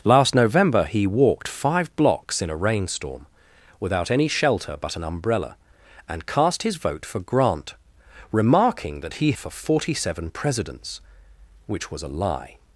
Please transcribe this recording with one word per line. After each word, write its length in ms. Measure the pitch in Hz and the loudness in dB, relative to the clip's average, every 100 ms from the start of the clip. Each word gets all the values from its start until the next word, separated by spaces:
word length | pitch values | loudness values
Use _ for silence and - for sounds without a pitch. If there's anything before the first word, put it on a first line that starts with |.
Last 300 | 104 131 135 | 8 6 8
November 520 | 123 117 151 196 110 | 4 6 6 4 4
he 200 | 80 110 | 2 0
walked 420 | 98 107 131 - - | 0 4 4 2 -6
five 480 | - 139 175 170 | -4 0 0 -2
blocks 460 | - 143 87 - - | 2 2 2 -4 -6
in 80 | 85 | -4
a 60 | |
rainstorm, 720 | 78 101 107 92 - 71 64 - _ _ _ _ _ | -2 0 0 -4 -6 -8 -12 -16 _ _ _ _ _
without 300 | 92 92 87 | -2 -2 0
any 180 | 123 151 | 0 0
shelter 480 | - 147 104 - 73 | 2 2 0 -4 -8
but 140 | 80 | -8
an 80 | - | -6
umbrella, 520 | 80 85 113 113 76 - _ _ _ - - | -6 -4 -2 -2 -4 -12 _ _ _ -20 -12
and 160 | 82 | -10
cast 380 | - - 165 - | -4 0 2 0
his 140 | 226 170 | -4 -4
vote 280 | 82 76 | -4 -6
for 140 | - 110 | -8 -10
Grant, 560 | 90 127 127 78 - - _ _ - - - | -2 2 2 0 -8 -20 _ _ -20 -20 -2
remarking 680 | 107 110 165 240 - 80 73 | 2 4 4 4 0 -10 -8
that 140 | 92 | -10
he 180 | - 151 131 | -2 0 0
for 120 | - | -8
forty 440 | - - 156 - | -10 -2 0 0
seven 380 | 147 92 85 82 | -4 -4 -6 -8
presidents 680 | - 147 117 71 62 - - - - - - - - | -4 -2 -2 -6 -10 -14 -16 -18 -20 -20 -20 -20 -20
which 260 | - 101 - | -8 -6 -6
was 120 | 73 | -10
a 60 | 69 | -8
lie. 480 | 73 98 67 60 - _ | -4 -2 -4 -8 -20 _